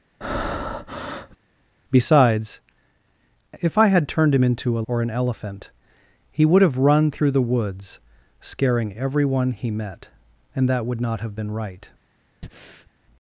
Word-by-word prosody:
Besides, 120 Hz, -5 st, +4 dB, 1.0 s
if 170 Hz, +4 st, -1 dB
I 220 Hz, 0 st, +7 dB
had 180 Hz, -7 st, +3 dB
turned 155 Hz, -3 st, +2 dB
him 130 Hz, -2 st, +4 dB
into 120 Hz, -1 st, 0 dB
a -, -, -2 dB
or 120 Hz, -1 st, -1 dB
an 115 Hz, 0 st, -2 dB
elephant 110 Hz, -5 st, -5 dB, 0.7 s
he 155 Hz, -, +6 dB
would 180 Hz, +5 st, +6 dB
have 165 Hz, -10 st, +4 dB
run 150 Hz, +3 st, +4 dB
through 145 Hz, -1 st, 0 dB
the 135 Hz, -, +3 dB
woods, 105 Hz, -6 st, -3 dB, 0.4 s
scaring 120 Hz, -6 st, -2 dB
every 135 Hz, +3 st, 0 dB
one 130 Hz, -2 st, 0 dB
he 120 Hz, 0 st, -6 dB
met, 105 Hz, -4 st, -7 dB, 0.5 s
and 130 Hz, -1 st, +1 dB
that 125 Hz, -3 st, 0 dB
would 120 Hz, -1 st, -4 dB
not 115 Hz, -2 st, -3 dB
have 110 Hz, -1 st, -8 dB
been 105 Hz, -1 st, -6 dB
right. 105 Hz, -4 st, -8 dB
125 Hz, 135 wpm, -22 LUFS, 110-140 Hz, 1.0 s, I